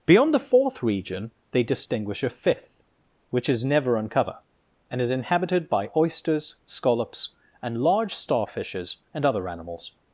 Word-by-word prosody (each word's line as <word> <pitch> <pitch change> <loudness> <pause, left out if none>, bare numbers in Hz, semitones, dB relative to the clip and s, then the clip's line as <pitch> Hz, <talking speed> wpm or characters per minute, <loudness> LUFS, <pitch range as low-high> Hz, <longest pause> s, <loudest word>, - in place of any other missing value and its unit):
Beyond 270 - +8
the 285 - +6
fourth 265 -1 +3
region 100 -1 -3 0.2
they 125 - +3
distinguish 105 -2 -2
a - - +2
fifth, - - -2 0.5
which 125 0 -1
is 125 -4 +2
never 135 -3 +3
uncover, 110 0 -1 0.5
and 125 - -5
is 125 0 +1
inhabited 175 +6 0
by 100 +3 0
oysters, 160 -1 +1
scallops, 120 -3 0 0.3
and 120 0 -4
large 210 +7 +3
starfishes 90 -2 -2 0.2
and - - 0
other 90 - +1
animals. 85 0 -9
125 Hz, 140 wpm, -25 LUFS, 110-165 Hz, 0.5 s, Beyond